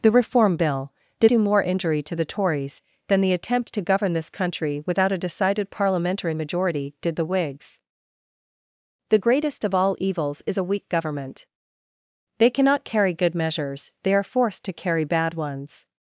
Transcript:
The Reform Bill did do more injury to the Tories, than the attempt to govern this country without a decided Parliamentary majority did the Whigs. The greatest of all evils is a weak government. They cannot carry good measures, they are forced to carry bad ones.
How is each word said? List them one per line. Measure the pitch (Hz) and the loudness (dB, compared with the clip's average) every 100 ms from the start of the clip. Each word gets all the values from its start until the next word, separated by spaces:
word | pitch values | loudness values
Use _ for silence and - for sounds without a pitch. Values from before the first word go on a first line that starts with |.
The | 220 | 6
Reform | 233 233 247 208 165 | 4 4 2 2 2
Bill | 160 139 139 _ _ _ | 0 -2 -6 _ _ _
did | 226 | 4
do | 240 | 6
more | 208 202 | 4 2
injury | - 185 170 151 | 2 -2 0 -2
to | 147 165 | -2 -4
the | 160 | -4
Tories, | - 190 147 139 - _ _ - | -2 -2 0 -4 -10 _ _ -2
than | 196 | 2
the | 190 | 2
attempt | 180 - 247 240 | 0 0 -2 -2
to | - | -6
govern | 170 196 190 | 0 0 2
this | 165 - | -2 -4
country | - 180 - 151 147 151 | -4 -4 -2 -4 -2 -2
without | 175 190 | 0 0
a | 185 | 0
decided | 175 - 190 202 196 | -4 0 0 0 -4
Parliamentary | - 202 185 175 196 170 | -2 0 2 0 -2 -2
majority | 156 156 175 185 156 139 _ | -4 -2 -2 0 -2 -6 _
did | 175 160 | -4 -2
the | 160 | 0
Whigs. | 185 156 139 - - _ _ _ _ _ _ _ _ _ _ _ _ _ | 0 -2 -6 -14 -16 _ _ _ _ _ _ _ _ _ _ _ _ _
The | 214 | 2
greatest | 233 269 294 - | 4 2 0 -2
of | 202 | 0
all | 185 190 - | 2 0 0
evils | 190 180 147 143 - | -2 -2 -4 -4 -4
is | 190 | -4
a | |
weak | 180 202 _ | -2 -4 _
government. | 165 160 147 135 - - _ _ _ _ _ _ _ _ _ | -2 -2 -6 -8 -12 -20 _ _ _ _ _ _ _ _ _
They | 233 | 2
cannot | 240 269 285 | 4 2 2
carry | - 220 196 | 0 0 0
good | 165 175 | 2 0
measures, | 170 160 160 143 139 - _ | 0 -4 -2 -6 -8 -12 _
they | 190 | 0
are | 196 | 0
forced | 202 254 233 - | 0 0 0 -2
to | - | -8
carry | - 185 165 | -6 -2 0
bad | 151 165 165 | 2 0 0
ones. | 165 147 139 139 - _ _ | -2 -6 -6 -10 -16 _ _